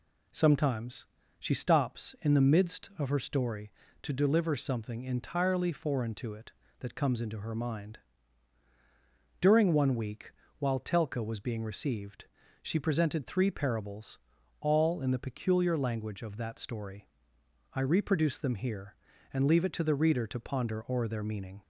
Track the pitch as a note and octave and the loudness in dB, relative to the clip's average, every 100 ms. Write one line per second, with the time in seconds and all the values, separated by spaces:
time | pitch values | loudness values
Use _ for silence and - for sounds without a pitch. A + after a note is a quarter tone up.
0 | _ _ _ - D3+ C#3+ D3 A2+ A#2+ - | _ _ _ 2 4 6 2 -2 -8 -12
1 | - _ _ _ - C3+ - D#3+ B2 - | -16 _ _ _ -2 -2 4 4 4 -4
2 | - - D3+ D3 C3+ D#3+ F3 - - - | -10 -2 4 6 6 6 4 -4 -10 -6
3 | C3 C#3 - C#3 B2 G#2+ G#2+ _ - _ | -2 -2 0 -2 -2 -4 -10 _ -20 _
4 | - C3 C#3+ D#3+ E3 C#3+ - B2 A2 A#2 | -8 -2 2 2 0 -2 -2 -4 -4 -6
5 | B2+ B2 - F3 F#3 F3+ F3+ D#3 D3+ C#3 | -2 -4 -2 -2 0 2 -2 -2 -2 -2
6 | A#2 A2 A#2 G#2+ - _ _ _ B2 - | -2 -4 -8 -8 -14 _ _ _ -10 -2
7 | C#3 A#2+ A#2 G#2+ A2 A2+ A#2+ A2 G#2 G#2+ | 0 0 -2 -6 -6 -4 -4 -6 -10 -16
8 | _ _ _ _ _ _ _ _ _ _ | _ _ _ _ _ _ _ _ _ _
9 | _ _ _ _ F3+ A3 G3 D3+ C#3 A#2+ | _ _ _ _ 6 6 6 4 4 2
10 | G#2+ G#2 - _ _ _ C#3 C3+ - E3+ | -2 -6 -14 _ _ _ -2 -2 0 0
11 | D3+ B2+ A2 G#2+ B2 A2+ A2 - D3 A2 | 0 -2 -4 -4 -4 -4 -4 -4 -4 -4
12 | G2+ - - _ _ _ - D#3 D#3+ D3 | -6 -14 -20 _ _ _ -4 -2 0 2
13 | E3 D#3+ - - G3 - C#3+ A2+ G2+ G2+ | 0 0 -4 0 0 0 -2 -2 -4 -10
14 | - - _ _ _ _ D3+ D3+ D#3+ F3 | -12 -18 _ _ _ _ 0 2 2 0
15 | C3 B2+ B2+ - - F3+ F3 D#3+ C3 A#2 | 0 0 -4 -4 2 2 4 2 0 -2
16 | G#2+ G2+ G#2+ G#2 A2+ - - A2+ G2+ G2 | -4 -6 -8 -6 -8 -8 -8 -6 -8 -12
17 | _ _ _ _ _ _ _ C3+ C3 F#3 | _ _ _ _ _ _ _ -2 2 2
18 | - F3 D#3 - C3 G#2+ B2 G2+ G2 _ | 2 2 2 0 -4 -2 -4 -6 -10 _
19 | _ _ _ C3+ C#3 E3 F3 - D#3 C#3+ | _ _ _ 0 4 4 2 -2 0 2
20 | D#3+ C3 A2+ A#2 - C3+ A#2 A2 - B2+ | 2 2 -2 -6 -4 -2 -2 -4 -2 -2
21 | A2+ A2 G#2+ G#2 F#2+ G2 | 0 -2 -2 -4 -6 -12